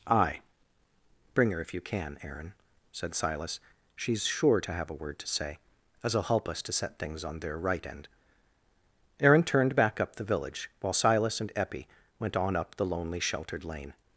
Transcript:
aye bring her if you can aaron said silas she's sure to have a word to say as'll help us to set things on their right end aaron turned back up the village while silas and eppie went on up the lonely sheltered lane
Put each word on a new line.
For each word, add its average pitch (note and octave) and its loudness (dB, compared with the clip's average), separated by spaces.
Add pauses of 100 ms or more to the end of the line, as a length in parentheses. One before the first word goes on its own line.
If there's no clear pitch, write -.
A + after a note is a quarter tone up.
aye G2 2 (920)
bring A#2+ 6
her E2 -4
if - -10
you F2+ -4
can D#2 -6
aaron D2+ -10 (380)
said E2+ -8
silas D#2 -2 (360)
she's - -2
sure B2 4
to F2+ -6
have E2+ -4
a E2 -6
word D2+ -8
to - -10
say D2+ -4 (440)
as'll A2+ 0
help A2 2
us - -6
to - -8
set - -4
things D#2 -8
on D#2+ -8
their D#2+ -6
right F2+ -2
end C#2+ -14 (1120)
aaron C#3+ 8
turned C3+ 2
back A2+ 2
up - -2
the A2 -8
village F2+ -2 (100)
while F#2+ -2
silas A2+ 4
and G#2+ -6
eppie - -4 (320)
went G#2+ -2
on F#2 2
up E2 -2
the G2+ 0
lonely E2+ -4
sheltered - -6
lane D2 -10 (220)